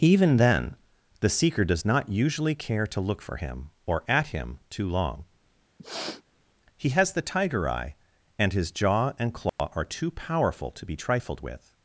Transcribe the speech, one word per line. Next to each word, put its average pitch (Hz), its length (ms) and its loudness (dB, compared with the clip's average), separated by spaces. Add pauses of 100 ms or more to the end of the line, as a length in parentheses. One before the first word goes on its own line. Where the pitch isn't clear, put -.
Even 175 340 8
then 104 380 4 (440)
the 107 100 4
seeker 160 340 2
does 85 220 0
not 127 240 0
usually 147 460 -2
care 107 320 -4
to - 120 -6
look 98 220 -2
for - 160 -10
him, 65 320 -8 (160)
or 82 220 -2
at 147 200 0
him 64 300 -8 (140)
too 98 180 -4
long. 85 360 -2 (1500)
He - 140 -2
has 185 240 2
the 170 80 0
tiger 156 480 -2
eye, 62 260 -4 (420)
and 98 140 2
his 95 200 0
jaw 107 460 2
and 120 160 -2
claw - 400 -4
are 78 120 -2
too - 260 -6
powerful 131 600 -2
to - 140 -14
be 78 120 -6
trifled 120 460 -2
with. 62 300 -12 (120)